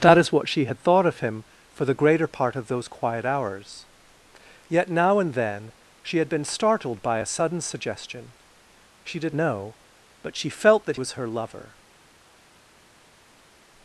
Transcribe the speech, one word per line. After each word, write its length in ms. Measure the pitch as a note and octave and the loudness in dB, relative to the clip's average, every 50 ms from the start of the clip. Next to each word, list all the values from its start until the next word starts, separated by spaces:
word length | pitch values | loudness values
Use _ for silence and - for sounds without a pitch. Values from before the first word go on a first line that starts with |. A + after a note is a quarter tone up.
That 160 | - E3+ E3+ | 10 10 8
is 140 | E3+ D#3+ - | 8 6 4
what 180 | - D3 - - | 2 0 0 0
she 160 | - D#3+ C#3 | -2 -2 -2
had 180 | A#2 B2 - - | -2 -4 -2 2
thought 220 | F3 F3 F#3+ F#3 | 4 4 4 4
of 140 | E3+ - - | 2 -2 -2
him 240 | C#3 A#2 G#2+ A2 A2 - - - _ _ _ | -6 -6 -6 -6 -14 -18 -20 -20 _ _ _
for 120 | - D#3 | -4 -2
the 80 | B2+ C3+ | -2 0
greater 340 | - D3 D3+ D#3+ D#3+ E3 | 2 4 4 4 4 2
part 280 | - - - C3+ A#2+ - | -4 -2 -2 -2 -2 -2
of 120 | C3 A2+ | -4 -6
those 200 | - C3 B2 A#2 | -4 -6 -6 -6
quiet 360 | - - - - A#2+ A#2 A#2 A#2 | -10 -10 -4 -4 -2 -2 -2 -4
hours. 640 | B2+ C#3 C#3 B2+ G2+ G2 G2 G2+ - - - - - - - - - - _ _ _ - - - - - - - | -2 -2 -2 -4 -6 -6 -10 -14 -18 -20 -20 -20 -20 -20 -20 -20 -20 -20 _ _ _ -20 -20 -20 -20 -20 -20 -8
Yet 220 | _ E3 E3+ F3+ F#3 | _ 0 0 0 2
now 300 | E3+ E3 F3 F#3 G3+ G#3 | 2 2 4 4 4 2
and 140 | F#3+ E3 B2+ | 2 0 0
then 380 | B2 A#2 G#2+ G2+ G#2 G#2+ A2+ - _ _ _ _ _ | -2 -2 -2 -4 -8 -12 -16 -20 _ _ _ _ _
she 160 | - - - | -10 -4 0
had 100 | E3 D#3 | 0 0
been 160 | C3+ E3+ D3+ D3 | 0 -2 -4 -4
startled 600 | - - - A3 G#3+ A3 G#3 - C3+ A#2 G2+ - | -6 -4 0 2 2 2 0 -2 -6 -8 -4 -2
by 160 | A#2+ A2+ | -2 -2
a 80 | A2 G#2+ | -2 -2
sudden 340 | - - - E3 D#3+ F3 E3+ | -4 -2 -2 -2 -2 -2 -4
suggestion. 720 | - - - B2+ - B2+ G2+ - - - - B2 A#2 B2 - _ - - _ - _ _ - - - _ _ _ _ | -6 -8 -10 -8 -8 -8 -8 -8 -12 -16 -16 -16 -16 -20 -20 _ -20 -20 _ -20 _ _ -20 -20 -20 _ _ _ _
She 160 | - - E3 | -10 -8 -6
did 160 | D3+ D#3+ D3 | -6 -2 0
know, 400 | C#3+ E3 D#3 A#2+ G2+ G2 G#2+ - _ - _ _ _ _ _ _ _ | 0 0 0 0 -2 -6 -10 -14 _ -20 _ _ _ _ _ _ _
but 140 | - D3+ - | -12 -10 -8
she 120 | - - D3 | -6 -8 -8
felt 380 | - - - G#3+ A3 G#3 - | -6 4 6 6 6 6 2
that 100 | - C#3+ | -4 -4
was 180 | C3 B2+ - | -4 -6 -8
her 160 | - C3+ B2+ A2+ | -6 -8 -8 -6
lover. 460 | A2+ A#2 A2+ A2 - - - - - - _ _ _ _ _ _ _ _ _ _ _ _ _ _ _ _ _ _ _ _ _ _ _ _ _ - _ _ _ _ - _ _ _ _ _ _ _ _ - | -4 -6 -6 -8 -12 -18 -20 -20 -20 -20 _ _ _ _ _ _ _ _ _ _ _ _ _ _ _ _ _ _ _ _ _ _ _ _ _ -20 _ _ _ _ -20 _ _ _ _ _ _ _ _ -20